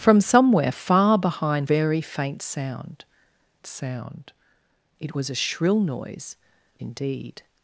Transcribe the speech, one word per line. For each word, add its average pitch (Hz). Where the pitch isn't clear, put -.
From 214
somewhere 202
far 196
behind 151
very 156
faint 139
sound 135
sound. -
It 151
was 139
a 131
shrill 190
noise, -
indeed. 123